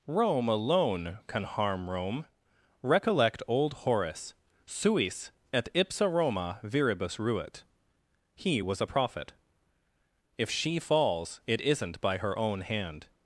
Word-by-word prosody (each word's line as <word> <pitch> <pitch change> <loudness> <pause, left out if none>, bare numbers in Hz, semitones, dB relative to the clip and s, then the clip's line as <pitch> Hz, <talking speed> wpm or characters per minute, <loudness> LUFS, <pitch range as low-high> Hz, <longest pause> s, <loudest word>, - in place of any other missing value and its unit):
"Rome 150 - +2
alone 105 - +1
can 110 - -3
harm 95 -3 -2
Rome. 95 - -4 0.6
Recollect 115 -1 +4
old 145 +5 +2
Horace, - - -1 0.3
'Suis - - 0 0.2
et - - +1
ipsa 190 +2 +3
Roma 95 - 0
viribus 105 -6 0
ruit.' 110 0 -3 0.7
He 150 - 0
was 95 0 -3
a - - 0
prophet. - - -2 1.0
If - - -1
she 165 +2 +1
falls, 150 - +1
it 115 -1 +1
isn't 140 - 0
by 95 -1 +1
her 100 -3 -3
own 110 -4 -1
hand." 90 -5 -5
110 Hz, 120 wpm, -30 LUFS, 95-150 Hz, 1.0 s, Recollect